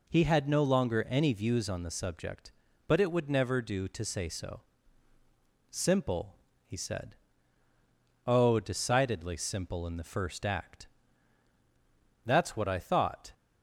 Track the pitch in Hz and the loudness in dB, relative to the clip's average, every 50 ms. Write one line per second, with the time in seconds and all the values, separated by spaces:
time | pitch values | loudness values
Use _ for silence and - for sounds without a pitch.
0 | _ _ - 165 165 143 165 151 139 143 147 147 147 135 131 131 127 120 113 110 | _ _ 2 2 4 4 4 2 2 4 2 4 4 4 4 2 2 2 0 0
1 | - - 127 139 160 151 113 98 107 117 120 120 107 98 92 87 87 85 - - | 0 0 0 2 2 2 2 0 0 0 2 0 0 -2 -4 -4 -6 -6 -6 -4
2 | - 92 82 - - 90 92 - _ - _ _ _ _ _ _ _ - 156 180 | -6 -6 -6 -6 -10 -10 -10 -12 _ -20 _ _ _ _ _ _ _ 0 2 2
3 | 202 170 170 175 151 143 143 135 131 120 131 127 117 110 104 95 95 95 - - | 2 2 0 -4 -2 0 0 0 2 2 0 -2 -2 -2 -4 -4 -4 -6 -6 -8
4 | 110 - - 104 87 82 - - - - - 123 _ _ _ _ _ _ _ _ | -8 -6 -4 -6 -6 -6 -6 -10 -10 -12 -12 -14 _ _ _ _ _ _ _ _
5 | _ _ _ _ _ _ _ _ _ _ _ _ _ _ - - - 170 185 196 | _ _ _ _ _ _ _ _ _ _ _ _ _ _ -8 -2 2 2 2 2
6 | - - 90 82 - - - _ _ _ _ _ _ _ 101 92 - - 98 - | 2 -2 -4 -4 -4 -8 -12 _ _ _ _ _ _ _ -10 -10 -6 -6 -8 -8
7 | - 107 104 _ _ _ _ _ _ _ _ _ _ _ _ _ _ _ _ _ | -8 -12 -18 _ _ _ _ _ _ _ _ _ _ _ _ _ _ _ _ _
8 | _ _ _ _ _ 123 123 123 123 120 113 110 101 - 95 - - - 120 131 | _ _ _ _ _ 2 4 6 6 6 4 2 0 -2 -6 -4 0 2 2 2
9 | 139 123 110 80 82 87 85 80 - - - 98 90 - 98 87 85 85 85 82 | 2 2 -2 -4 -4 -8 -6 -6 -6 -4 -4 -4 -4 -4 -6 -6 -4 -4 -6 -8
10 | 80 - - 104 95 - - - - 101 98 85 - - - _ - - _ _ | -8 -6 -4 -4 -4 -4 -6 -6 -4 -4 -4 -4 -6 -10 -20 _ -20 -20 _ _
11 | _ _ _ _ _ _ _ _ _ _ _ _ _ _ _ _ _ _ _ _ | _ _ _ _ _ _ _ _ _ _ _ _ _ _ _ _ _ _ _ _
12 | _ _ _ _ _ 113 127 165 175 - - 110 104 95 92 90 - - 180 160 | _ _ _ _ _ 4 4 4 4 2 -4 -2 -2 0 -2 -2 -2 0 2 2
13 | 113 87 - - - - - _ _ _ _ _ | 2 0 -2 -8 -18 -20 -20 _ _ _ _ _